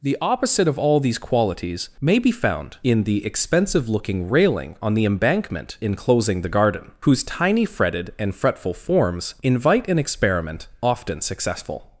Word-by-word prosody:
The 140 0 -1
opposite 250 -4 +2
of 150 - 0
all 150 +1 +4
these 125 -4 -1
qualities 90 -7 -2
may 170 +10 +4
be 250 0 +3
found 235 - -3
in 115 -5 +3
the 105 -1 -1
"expensive" 170 - +1
looking 100 -4 -3
railing 165 - +2
on 105 -1 -1
the 110 0 +2
Embankment 155 - -1
enclosing 110 -2 +1
the 90 - -5
garden, 105 +3 +1
whose 135 -4 +4
tiny 205 +6 +1
fretted 85 - -2
and 100 -2 -3
fretful 95 - -1
forms 90 0 -1
invite 130 - +3
an 180 -3 +2
experiment 85 - -1
often 120 0 -2
successful. - - -5
120 Hz, 155 wpm, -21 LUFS, 100-170 Hz, -, all